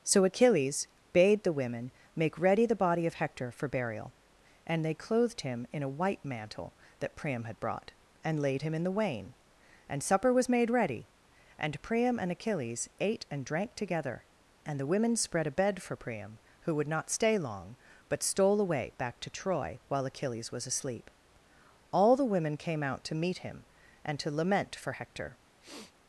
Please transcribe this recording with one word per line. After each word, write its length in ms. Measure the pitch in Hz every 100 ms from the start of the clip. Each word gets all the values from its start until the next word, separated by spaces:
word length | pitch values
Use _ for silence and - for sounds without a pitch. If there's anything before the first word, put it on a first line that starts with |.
So 220 | - 202
Achilles 600 | 185 - 247 180 135 143 - _ _
bade 300 | 175 190 208
the 100 | 185
women 380 | 143 123 117 127 - -
make 240 | - 160 156
ready 260 | 185 202
the 100 | 233
body 300 | 214 180 170
of 100 | 165
Hector 360 | - 156 - 123
for 160 | - 143
burial, 460 | 135 120 107 110 - _ _ - -
and 180 | - 165
they 100 | 156
clothed 480 | 156 - 226 240 -
him 260 | 135 120 120
in 120 | 156
a 60 | 139
white 340 | 139 190 -
mantle 480 | 143 120 107 - 85 _ - -
that 160 | 147
Priam 300 | - 156 120
had 140 | 113 107
brought, 320 | 113 95 - - - _
and 180 | 160 156
laid 200 | 143 135
him 120 | 156
in 100 | 160
the 80 | 175
wain; 440 | 190 214 113 95 - _ _ - - -
and 140 | 143
supper 320 | - 196 254
was 160 | 254 247
made 220 | 240 233
ready, 380 | 247 185 110 - _ _ - - -
and 240 | 156 147
Priam 380 | - 233 247 240
and 120 | 185
Achilles 580 | 170 226 190 117 117 - -
ate 260 | 185 226 -
and 160 | 143
drank 300 | 123 151 220
together, 500 | - 196 170 139 110 - _ _ _
and 140 | - 143
the 80 | 139
women 280 | 196 233
spread 320 | 226 - 170 156
a 40 |
bed 300 | 139 196 185
for 140 | -
Priam, 440 | 131 - 110 101 113 - -
who 140 | -
would 120 | 147 147
not 220 | 160 -
stay 280 | - 220 214
long, 380 | 135 101 90 120 - - -
but 140 | 147
stole 360 | - - 196 208
away 340 | 196 143 104 -
back 220 | 127 -
to 100 | -
Troy 500 | - 190 170 85 - -
while 180 | 139
Achilles 460 | 131 - 139 117 113
was 160 | 123 123
asleep. 420 | - 139 113 - _ _ - _ - - - _
All 220 | 165 208
the 100 | 262
women 320 | 262 190 156 151
came 260 | - 156
out 200 | 139 123
to 100 | -
meet 240 | 160 175 180
him, 260 | 113 - - - - -
and 160 | - 147
to 120 | 160
lament 440 | 147 175 196 -
for 180 | - -
Hector. 480 | - 120 - 104 - _ _ - - 208 _